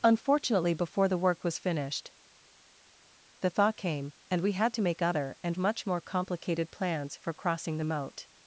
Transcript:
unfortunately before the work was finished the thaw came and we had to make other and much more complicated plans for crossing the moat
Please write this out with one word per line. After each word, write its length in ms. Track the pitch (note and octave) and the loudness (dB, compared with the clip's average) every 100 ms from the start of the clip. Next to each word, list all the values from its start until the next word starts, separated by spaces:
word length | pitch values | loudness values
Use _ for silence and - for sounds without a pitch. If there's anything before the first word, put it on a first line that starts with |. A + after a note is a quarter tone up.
unfortunately 680 | A3+ A3+ - C#4+ - G#3 F3 | 6 4 4 2 4 2 2
before 340 | D#3+ F3 - F#3+ | 0 -2 2 2
the 100 | F3+ | 4
work 260 | F#3 F3 | 2 2
was 160 | E3+ - | -2 -2
finished 520 | F#3 E3 C#3 - - - - - - - - - - - - - - - | -2 -2 -4 -8 -10 -20 -20 -20 -20 -20 -20 -20 -20 -20 -20 -20 -20 -4
the 100 | F#3 | -2
thaw 220 | - G#3 | 2 2
came 420 | - F3+ D3 C#3 - - | 0 -4 -2 -6 -10 -2
and 120 | F3 | 0
we 100 | F#3+ | 0
had 220 | F#3 A3+ | 0 0
to 80 | A3+ | 2
make 200 | F#3+ E3+ | 0 2
other 360 | E3+ D#3 C3+ - | 0 0 -4 -4
and 120 | F3 E3+ | -4 0
much 300 | F#3+ A3+ - | 0 -2 -4
more 140 | F3 | -4
complicated 720 | - F#3 F3+ F3 - E3 D#3+ | -2 -4 -2 -4 -2 -2 -2
plans 420 | - F#3 D#3 C#3+ | -4 -4 -2 -6
for 180 | - - | -6 -8
crossing 440 | D#3+ F3+ E3 - D#3 | -4 -2 -2 -4 -2
the 80 | |
moat 440 | D#3 D#3 C3+ - - - | -2 -2 -4 -10 -18 -20